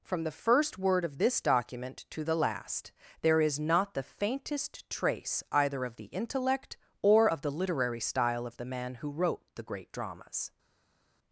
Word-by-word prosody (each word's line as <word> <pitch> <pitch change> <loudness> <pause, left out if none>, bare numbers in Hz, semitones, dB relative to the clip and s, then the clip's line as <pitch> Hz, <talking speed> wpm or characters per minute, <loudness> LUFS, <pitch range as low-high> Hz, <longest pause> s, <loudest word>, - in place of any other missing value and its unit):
From 175 -3 -3
the 160 -2 -4
first 270 +4 +4
word 185 -2 +2
of 145 -4 -7
this 250 - +4
document 125 +1 0
to 155 - -5
the 160 +1 +1
last 160 -2 -2 0.3
there 160 0 +5
is 155 -2 +3
not 170 +6 +2
the 135 - -2
faintest 270 - -4
trace - - 0
either 140 -3 +2
of 120 -2 -7
the - - -13
intellect 260 +6 -1 0.3
or 215 +2 +8
of 165 -8 +2
the 145 - -1
literary 140 -8 -1
style 120 +2 +1
of 120 - -12
the 120 - -6
man 125 0 -5
who 145 +5 -6
wrote 170 +4 -1
the - - -7
great - - -8
dramas. - - -5
160 Hz, 175 wpm, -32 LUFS, 130-200 Hz, 0.3 s, or